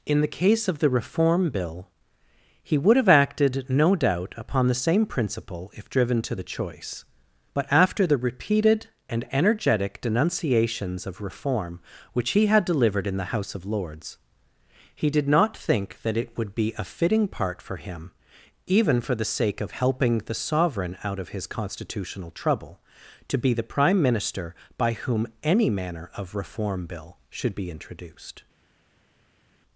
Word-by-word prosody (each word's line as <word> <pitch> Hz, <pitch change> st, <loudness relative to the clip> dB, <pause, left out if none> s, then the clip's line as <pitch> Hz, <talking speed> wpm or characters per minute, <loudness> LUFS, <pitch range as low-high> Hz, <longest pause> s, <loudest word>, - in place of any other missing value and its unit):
In 150 Hz, 0 st, +3 dB
the 150 Hz, -, -2 dB
case 215 Hz, +4 st, +4 dB
of 175 Hz, -6 st, -1 dB
the 150 Hz, -, +4 dB
Reform 165 Hz, +7 st, +2 dB
Bill 90 Hz, -4 st, -5 dB, 0.8 s
he 150 Hz, -, +1 dB
would 200 Hz, +11 st, +6 dB
have 255 Hz, -7 st, +4 dB
acted, 140 Hz, -3 st, +5 dB
no 155 Hz, +9 st, +5 dB
doubt, 90 Hz, -, -1 dB
upon 125 Hz, +3 st, 0 dB
the 125 Hz, -, +2 dB
same 165 Hz, -, +3 dB
principle 105 Hz, -, -5 dB
if 105 Hz, -, -15 dB
driven 125 Hz, -2 st, +2 dB
to -, -, -4 dB
the 95 Hz, -, -4 dB
choice, -, -, -7 dB, 0.5 s
but 140 Hz, -1 st, -2 dB
after 185 Hz, +5 st, +5 dB
the 145 Hz, -3 st, +4 dB
repeated 215 Hz, -, +1 dB, 0.2 s
and 115 Hz, +1 st, -3 dB
energetic 135 Hz, -, +2 dB
denunciations 115 Hz, -, 0 dB
of 95 Hz, +1 st, -9 dB
reform 100 Hz, -4 st, -4 dB, 0.3 s
which 120 Hz, -1 st, 0 dB
he 210 Hz, +1 st, +4 dB
had 215 Hz, -2 st, +5 dB
delivered 115 Hz, -, +1 dB
in 95 Hz, -1 st, -2 dB
the 95 Hz, -2 st, -4 dB
House 100 Hz, -2 st, -3 dB
of 95 Hz, -, -12 dB
Lords 90 Hz, -7 st, -6 dB, 0.8 s
he 150 Hz, -, 0 dB
did 150 Hz, -1 st, +1 dB
not 155 Hz, +10 st, +4 dB
think 100 Hz, -3 st, -2 dB
that 110 Hz, -1 st, -2 dB
it 115 Hz, 0 st, -3 dB
would 105 Hz, -4 st, -4 dB
be 110 Hz, -1 st, 0 dB
a 110 Hz, -, -4 dB
fitting 205 Hz, -, +1 dB
part 90 Hz, -, -4 dB
for 95 Hz, -, -8 dB
him, 85 Hz, -2 st, -11 dB, 0.5 s
even 185 Hz, -, +4 dB
for 125 Hz, 0 st, -2 dB
the 110 Hz, -, -2 dB
sake 105 Hz, 0 st, 0 dB
of 105 Hz, -, -5 dB
helping 125 Hz, -2 st, +1 dB
the 110 Hz, +1 st, -7 dB
sovereign 120 Hz, -, 0 dB
out 100 Hz, -1 st, -4 dB
of 95 Hz, -, -7 dB
his 95 Hz, -3 st, -6 dB
constitutional 95 Hz, -3 st, -7 dB
trouble, -, -, -3 dB, 0.5 s
to 135 Hz, -, 0 dB
be 125 Hz, 0 st, +2 dB
the 115 Hz, -1 st, -2 dB
Prime 145 Hz, -, +3 dB
Minister 100 Hz, -8 st, -1 dB, 0.2 s
by 115 Hz, -2 st, +1 dB
whom 115 Hz, 0 st, -2 dB, 0.2 s
any 185 Hz, +9 st, +3 dB
manner 90 Hz, -4 st, -5 dB
of 100 Hz, 0 st, -8 dB
Reform 100 Hz, -3 st, -4 dB
Bill 85 Hz, -1 st, -12 dB
should 100 Hz, -, -4 dB
be 95 Hz, -3 st, -6 dB
introduced. 80 Hz, -3 st, -13 dB
115 Hz, 165 wpm, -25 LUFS, 100-150 Hz, 0.8 s, would